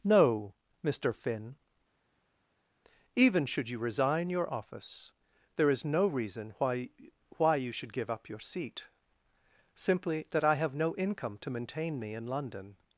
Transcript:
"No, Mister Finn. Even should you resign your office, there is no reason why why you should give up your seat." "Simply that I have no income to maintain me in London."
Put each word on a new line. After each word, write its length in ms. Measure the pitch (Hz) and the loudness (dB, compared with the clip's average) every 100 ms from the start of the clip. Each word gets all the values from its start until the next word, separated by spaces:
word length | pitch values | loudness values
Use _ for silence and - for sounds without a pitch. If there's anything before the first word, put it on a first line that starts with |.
"No, 520 | 202 208 143 110 104 _ _ _ | 6 8 8 4 -4 _ _ _
Mister 320 | 156 - 127 | -4 -2 -4
Finn. 440 | 107 127 110 110 135 _ _ _ _ _ _ _ _ _ _ _ _ _ _ _ | -2 -6 -6 -10 -16 _ _ _ _ _ _ _ _ _ _ _ _ _ _ _
Even 300 | - 254 185 | 4 6 6
should 240 | 139 - 113 | 0 -2 -4
you 100 | 120 | -4
resign 500 | 117 110 135 156 175 | -2 2 2 2 0
your 240 | 180 170 | -2 -2
office, 600 | 120 - 104 - - - _ _ _ _ | -4 -8 -14 -12 -14 -16 _ _ _ _
there 140 | - 147 | 2 4
is 160 | 131 | 4
no 200 | 151 156 | 0 2
reason 480 | 202 139 107 113 107 - | 2 0 -4 -6 -10 -2
why 320 | 135 127 123 _ - _ _ - | 0 0 -6 _ -20 _ _ 0
why 180 | 160 | 2
you 160 | 151 123 | 2 -2
should 220 | - 120 | -6 -6
give 180 | 127 113 | -6 -4
up 160 | 113 - | -6 -6
your 140 | 107 | -12
seat." 420 | - 185 123 - - _ _ _ _ _ _ _ _ - | -8 -8 -8 -10 -16 _ _ _ _ _ _ _ _ -4
"Simply 500 | - 185 180 156 - | 2 2 0 -4 0
that 120 | 156 | 2
I 120 | 151 | 4
have 200 | 147 156 | 4 0
no 220 | 139 165 165 | 0 -2 0
income 400 | 190 208 120 104 | -4 -2 -6 -6
to 140 | - | -6
maintain 500 | 120 120 156 165 143 | -4 -4 -4 -4 -4
me 140 | 107 | -6
in 120 | 110 117 | -6 -4
London." 480 | 135 135 98 98 101 _ | -4 -6 -10 -12 -18 _